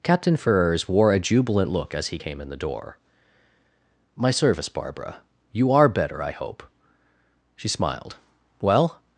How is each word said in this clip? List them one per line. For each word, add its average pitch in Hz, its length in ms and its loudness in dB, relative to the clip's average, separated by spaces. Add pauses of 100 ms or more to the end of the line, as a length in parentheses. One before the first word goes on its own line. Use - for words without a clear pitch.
Captain 175 320 2
Ferrers 87 520 0
wore 104 240 4
a 98 80 2
jubilant 107 500 0
look 85 240 -4
as 76 140 -6
he 85 100 -8
came 76 240 -10
in 69 100 -12
the 69 80 -12
door. 65 400 -10 (1160)
"My 127 160 0
service, 107 380 0
Barbara. - 480 -10 (340)
You 127 200 0
are 143 180 8
better, 76 340 -2
I 71 80 -6
hope." - 320 -12 (920)
She - 120 -10
smiled. - 500 -4 (440)
"Well?" 117 400 2 (160)